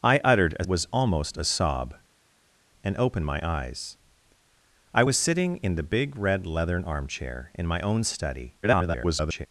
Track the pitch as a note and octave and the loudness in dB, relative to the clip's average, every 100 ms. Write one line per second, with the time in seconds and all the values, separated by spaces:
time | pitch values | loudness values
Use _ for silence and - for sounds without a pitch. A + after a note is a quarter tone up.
0 | A#2+ C#3+ C3+ A2+ E2+ - F2+ F2+ - B2 | 4 4 6 6 6 2 0 0 0 0
1 | C3+ D#2+ D#2 - D2 - E2+ C2 B1 - | 2 2 -2 -4 -4 0 0 0 -6 -10
2 | _ _ _ _ _ _ _ _ G2+ - | _ _ _ _ _ _ _ _ -4 0
3 | B2+ G2 D2 C#2 E2+ D#2+ B1 A#1+ - - | 0 0 -2 -2 -2 -4 -4 -10 -14 -16
4 | _ _ _ _ _ _ _ _ _ A2+ | _ _ _ _ _ _ _ _ _ 2
5 | C3 C3 - E3+ F3+ F3 F#2+ E2+ D2+ A2 | 4 4 0 2 0 0 -2 -2 0 -2
6 | C#3+ C3+ G2 F#2+ E2 D#2+ E2+ F2+ E2+ D2 | -2 -2 0 0 -2 -2 0 -2 -2 -4
7 | C#2 - C2 B1 - - E2+ E2+ G2+ A2+ | -6 -8 -8 -10 -12 -6 -2 0 0 0
8 | A2 - D#2 B1+ B1 _ G2+ F#2 F2 B1+ | -2 -4 -6 -6 -12 _ 2 2 2 0
9 | F2 D#2 D#2 - - | 0 0 -2 -4 -10